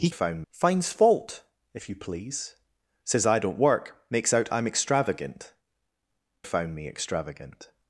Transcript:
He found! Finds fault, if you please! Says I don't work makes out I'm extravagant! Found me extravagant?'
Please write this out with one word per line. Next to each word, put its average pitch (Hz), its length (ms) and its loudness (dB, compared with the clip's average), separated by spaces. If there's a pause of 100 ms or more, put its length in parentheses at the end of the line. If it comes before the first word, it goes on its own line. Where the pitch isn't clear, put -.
He 175 80 2
found! 85 420 -2
Finds 180 400 0
fault, - 520 2 (300)
if - 160 -12
you 98 60 -6
please! 98 600 -10 (460)
Says 113 220 2
I 110 140 6
don't 95 180 -2
work - 540 2
makes 117 240 2
out 117 180 2
I'm 117 160 0
extravagant! 104 880 -2 (880)
Found 85 320 -4
me 76 140 -10
extravagant?' 73 840 -8 (180)